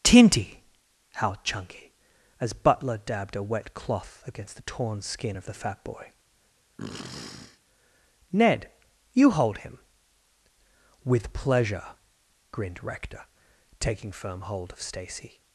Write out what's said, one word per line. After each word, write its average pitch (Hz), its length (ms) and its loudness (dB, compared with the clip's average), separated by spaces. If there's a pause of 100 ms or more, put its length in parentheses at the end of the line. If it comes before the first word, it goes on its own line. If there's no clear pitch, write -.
"Tinty!" 220 600 8 (500)
howled 101 300 -2
Chunky - 500 -8 (460)
as 113 140 -4
Butler 131 440 2
dabbed 104 380 -8
a 101 80 -4
wet 104 300 -6
cloth - 520 -6
against - 300 -14
the - 60 -20
torn 110 400 -6
skin - 340 -8
of 92 140 -12
the 104 80 -12
fat - 300 -10
boy. - 280 -14 (2250)
"Ned, 185 380 4 (420)
you 262 200 8
hold 120 260 2
him." 120 220 -16 (1200)
"With 123 300 0
pleasure," 120 640 0 (560)
grinned 90 320 -8
Rector, - 420 -12 (540)
taking 107 320 -4
firm 92 300 -10
hold 92 300 -8
of - 80 -18
Stacy. - 600 -14 (140)